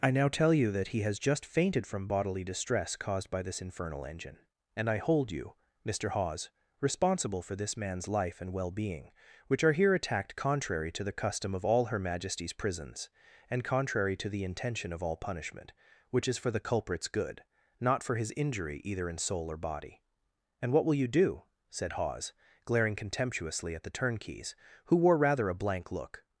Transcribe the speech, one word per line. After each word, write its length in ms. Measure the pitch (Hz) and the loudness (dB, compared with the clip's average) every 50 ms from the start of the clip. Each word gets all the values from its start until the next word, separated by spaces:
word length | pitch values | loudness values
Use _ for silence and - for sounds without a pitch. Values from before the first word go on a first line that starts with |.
| - | 4
I 60 | 131 | 4
now 200 | 131 135 139 139 | 4 4 4 4
tell 220 | - - 160 160 | 4 4 6 6
you 200 | 165 151 123 107 | 6 6 4 4
that 160 | 98 98 95 - | 2 0 -2 0
he 120 | - 110 | -2 0
has 180 | 101 107 104 - | 0 0 -2 0
just 260 | - 139 139 - - | 2 2 2 2 -2
fainted 400 | - - 160 175 196 180 131 101 | -2 0 2 2 4 2 0 -2
from 220 | - - 101 95 | -2 -6 -6 -2
bodily 360 | 101 101 98 101 98 92 95 92 | 0 2 2 2 0 -2 -2 -4
distress 520 | 87 92 - - - 127 104 82 - - | -4 -6 -6 -2 0 0 0 0 -2 -6
caused 340 | - - 110 98 95 95 - | -6 -2 -2 -2 -2 -2 -2
by 140 | - 92 90 | -4 -4 -4
this 180 | 92 90 - | -4 -6 -6
infernal 420 | 92 92 - - 90 82 76 71 67 | -8 -8 -6 -6 -6 -4 -4 -6 -6
engine, 360 | 69 80 85 - - - - _ _ _ _ _ _ _ | -8 -10 -10 -12 -12 -14 -16 _ _ _ _ _ _ _
and 140 | 107 110 113 | -2 0 0
I 80 | 110 | 0
hold 340 | 104 - - 165 151 135 - | 0 2 4 4 4 4 0
you, 220 | 82 67 58 - - _ _ _ _ _ _ | -4 -6 -6 -8 -14 _ _ _ _ _ _
Mister 240 | 110 104 - - 101 | -4 -4 -2 -2 -2
Hawes, 400 | - 107 95 82 78 80 - - _ _ _ _ _ _ | 0 0 0 0 -2 -6 -8 -12 _ _ _ _ _ _
responsible 640 | - 135 - - 185 185 190 175 - - 95 90 - | 0 0 2 2 2 2 2 2 0 -2 -2 -4 -4
for 120 | - 98 | -6 -6
this 220 | 95 104 104 - | -4 -4 -4 -4
man's 300 | 113 104 95 92 90 87 | -4 -4 -4 -4 -4 -4
life 340 | 98 104 104 92 87 - - | -2 0 0 0 -2 -4 -8
and 100 | 90 92 | -8 -6
well 200 | 92 95 92 90 | -4 -4 -4 -4
being, 400 | 90 104 107 104 85 71 65 - _ _ - - - - _ | -2 -2 -4 -4 -4 -6 -10 -16 _ _ -20 -20 -20 -20 _
which 160 | _ 135 - - | _ 2 4 6
are 100 | 160 147 | 4 6
here 200 | 156 196 196 190 | 6 4 4 4
attacked 420 | 170 - - 117 101 95 - - | 2 0 0 -2 -2 -2 -4 -8
contrary 560 | - - 139 143 143 - - 95 80 80 82 - | -2 0 0 0 0 0 -2 -2 -2 -2 -4 -4
to 100 | - 101 | -4 -4
the 80 | 98 | -4
custom 420 | - - - 104 - - - 98 98 | -4 -2 -2 -2 -2 -2 -4 -2 -2
of 100 | 92 95 | 0 2
all 220 | 98 113 123 123 | 4 4 4 4
her 140 | 110 117 101 | 2 -2 -2
majesty's 540 | 92 90 87 87 95 90 - - 85 85 - | 0 -2 -2 -2 -4 -6 -6 -6 -6 -8 -6
prisons, 580 | - - 104 87 85 73 62 57 - - - _ _ - - - - - | -2 -2 -2 -2 -2 -8 -12 -10 -12 -14 -14 _ _ -20 -20 -20 -20 -8
and 160 | _ 120 127 120 | _ -4 -4 -2
contrary 540 | - 131 131 135 131 - 113 98 98 95 | 0 0 0 0 0 0 2 2 2 0
to 120 | - - 104 | -2 -4 -4
the 140 | 101 101 98 | -4 -2 -4
intention 480 | 92 90 - - 123 113 - - 87 | -4 -4 -4 -4 -4 -4 -4 -6 -6
of 120 | 85 80 90 | -6 -4 -2
all 140 | 82 82 | -4 -4
punishment, 540 | - - 101 92 80 76 - - - - - - _ _ - - _ _ _ | -4 -4 -6 -6 -6 -8 -10 -10 -12 -18 -18 -20 _ _ -20 -20 _ _ _
which 180 | - 127 - | -2 0 0
is 120 | 131 120 - | 0 -2 0
for 100 | - 123 | -2 -2
the 100 | 110 - | -2 -2
culprit's 480 | - - 123 110 - - 90 82 - | 0 0 0 0 0 -2 -4 -4 -4
good, 360 | - - 107 90 67 - - - _ _ _ _ _ _ _ | -2 -2 -2 -2 -2 -6 -12 -18 _ _ _ _ _ _ _
not 220 | 120 123 135 - | 2 2 2 2
for 140 | - - 123 | 0 -2 -2
his 180 | 110 113 107 - | -2 -2 -4 -2
injury 460 | - 147 - 98 98 85 76 73 71 - | -2 -2 -2 -2 -2 -4 -4 -6 -6 -4
either 240 | 98 101 92 90 | -4 -2 -2 -2
in 120 | 87 85 82 | -2 -2 -2
soul 320 | - - 101 87 80 80 | -2 -2 -2 -2 -2 -4
or 60 | 80 | -6
body. 440 | 78 82 80 78 73 76 78 - _ _ _ _ _ _ _ _ _ _ _ _ _ - | -4 -4 -4 -4 -6 -8 -12 -16 _ _ _ _ _ _ _ _ _ _ _ _ _ -2
"And 100 | 120 127 | 4 4
what 120 | 156 - | 4 6
will 100 | 165 151 | 6 4
you 120 | 143 131 | 4 2
do?" 360 | 120 113 156 190 135 78 - - _ _ _ _ _ | 4 6 6 6 6 4 -2 -10 _ _ _ _ _
said 240 | - - 95 85 - | -6 -4 -4 -4 0
Hawes, 400 | - 87 73 64 60 - - _ _ _ _ _ _ _ | 0 0 0 -2 -4 -8 -10 _ _ _ _ _ _ _
glaring 300 | - 117 117 113 107 104 | 2 4 4 4 4 2
contemptuously 800 | - 110 101 - - 127 127 - - 85 78 - - - 85 82 | -2 -4 -6 -2 -2 -2 -2 -2 -4 -6 -4 -4 -4 -4 -4 -6
at 80 | 76 - | -6 -8
the 100 | - - | -8 -4
turnkeys, 640 | - 131 123 117 104 - - 67 - - - - _ - - - - _ | -2 0 0 -2 -2 -6 -10 -10 -10 -10 -12 -12 _ -20 -20 -20 -20 _
who 100 | - 170 | 4 4
wore 220 | 175 165 180 175 | 6 8 6 8
rather 300 | 151 147 143 147 131 110 | 8 6 4 4 4 2
a 80 | 95 90 | 0 0
blank 360 | 90 98 104 95 90 85 - | 0 -2 -2 -2 -2 -4 -6
look. 340 | 92 85 62 - - - _ _ _ _ | -6 -6 -6 -8 -14 -20 _ _ _ _